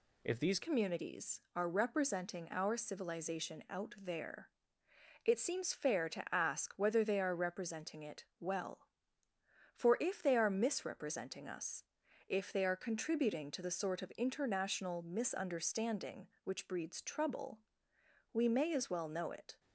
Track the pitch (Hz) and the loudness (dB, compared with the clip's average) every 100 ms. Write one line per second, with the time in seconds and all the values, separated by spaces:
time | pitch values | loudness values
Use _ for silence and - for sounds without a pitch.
0 | _ _ - 120 165 190 320 269 196 170 | _ _ -4 0 2 0 2 2 2 0
1 | - - - - _ 175 175 180 233 302 | -4 -6 -8 -8 _ -2 0 2 2 2
2 | 277 190 180 175 165 180 196 240 - 196 | 2 0 -2 -8 -4 0 2 0 -4 -4
3 | 175 165 165 165 - 160 - 180 220 202 | -2 -4 -2 -4 -4 -8 -6 -6 -6 -8
4 | 190 165 - - - _ _ _ _ - | -4 -4 -4 -8 -14 _ _ _ _ -20
5 | - - - 233 - 370 359 - 269 190 | -20 0 2 4 2 -2 -2 0 2 2
6 | 165 208 - 180 160 135 - - 208 226 | 0 -4 -2 2 2 0 -6 0 4 4
7 | 214 202 185 170 175 185 175 160 156 156 | 4 2 2 2 0 -2 -6 -6 -8 -10
8 | 151 - - _ 170 190 - - _ _ | -10 -12 -18 _ -2 -2 -4 -10 _ _
9 | _ _ _ _ _ _ - - 240 240 | _ _ _ _ _ _ -20 4 6 6
10 | 339 392 294 247 220 196 247 - - - | 4 2 4 6 6 4 2 2 -4 -6
11 | 151 123 120 - 143 60 - - _ _ | -6 -4 -6 -10 -10 -8 -8 -10 _ _
12 | _ - _ 185 185 196 185 185 - 220 | _ -20 _ -2 0 0 2 0 -2 -2
13 | - 320 247 165 143 - 175 - 196 185 | 0 2 2 0 -6 -6 -4 -2 0 0
14 | 180 - 254 262 269 190 196 - 185 175 | -4 0 0 2 0 0 0 -2 -2 -2
15 | 170 185 240 - 185 170 - - 226 208 | -2 -2 0 -2 -2 -2 -2 -2 0 -2
16 | 131 - 165 _ - 190 - 180 165 - | -4 -8 -14 _ -6 -6 -2 -4 -4 -8
17 | - - 302 - - 220 _ _ _ _ | -6 0 0 0 -6 -10 _ _ _ _
18 | _ _ _ 226 233 240 330 311 240 175 | _ _ _ 2 4 6 4 0 0 -2
19 | 160 156 170 - - - _ | -2 -2 -2 -4 -12 -20 _